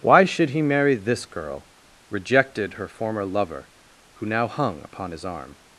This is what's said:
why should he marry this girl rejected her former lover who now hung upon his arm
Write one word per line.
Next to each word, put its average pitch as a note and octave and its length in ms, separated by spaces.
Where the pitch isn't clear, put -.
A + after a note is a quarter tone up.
why F#3 240
should E3+ 240
he D3+ 140
marry C#3+ 320
this A2 300
girl D2 420
rejected G#2+ 640
her G2 140
former A2 360
lover F#2 460
who - 120
now A2+ 220
hung G#2 340
upon F#2 300
his D#2+ 140
arm C#2+ 320